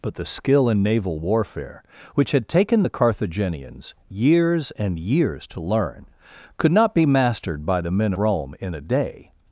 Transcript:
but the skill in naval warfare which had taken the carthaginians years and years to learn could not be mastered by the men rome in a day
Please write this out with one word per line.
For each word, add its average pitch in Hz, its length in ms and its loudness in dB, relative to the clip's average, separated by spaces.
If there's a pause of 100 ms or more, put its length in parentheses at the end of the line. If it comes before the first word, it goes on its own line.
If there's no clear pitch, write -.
but 110 140 -6
the 85 100 -6
skill 135 420 2
in 104 140 2
naval 98 380 0
warfare 87 640 -4 (320)
which 143 160 0
had 127 160 0
taken 202 360 2
the 180 80 2
carthaginians 90 1040 -2 (140)
years 160 640 2
and 95 260 -2
years 101 500 0
to - 120 -10
learn 92 460 -2 (500)
could 151 140 2
not 214 240 2
be 165 100 4
mastered 120 600 0
by 90 160 0
the 85 100 -4
men 101 260 2
rome 90 420 -2
in 92 140 -6
a 76 80 -8
day 101 520 -4 (180)